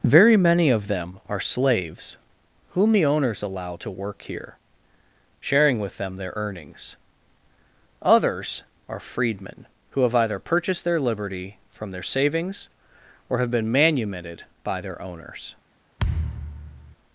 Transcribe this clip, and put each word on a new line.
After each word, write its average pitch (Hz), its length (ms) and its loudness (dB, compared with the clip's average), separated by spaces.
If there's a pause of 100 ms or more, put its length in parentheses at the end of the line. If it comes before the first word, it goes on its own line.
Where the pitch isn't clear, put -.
"Very 190 320 8
many 170 360 4
of 107 160 0
them 92 320 -4 (100)
are 104 100 -2
slaves 104 760 0 (520)
whom 214 240 2
the 202 140 4
owners 143 380 0
allow 90 360 -6
to - 120 -6
work 98 320 -8
here, - 360 -10 (840)
sharing 139 380 4
with 101 180 -4
them 95 220 -6
their 95 160 -6
earnings; 92 640 -6 (1040)
others 151 640 2 (240)
are 113 100 -6
freedmen 107 680 -4 (220)
who 135 120 0
have 120 140 2
either 107 240 2
purchased - 440 -2
their 170 140 0
liberty 101 600 -4 (140)
from 101 200 -10
their 92 100 -8
savings, 160 680 -2 (600)
or 123 80 0
have 123 140 0
been 113 180 0
manumitted 110 720 0 (220)
by 92 180 -4
their 95 180 -10
owners. 82 540 -12 (1600)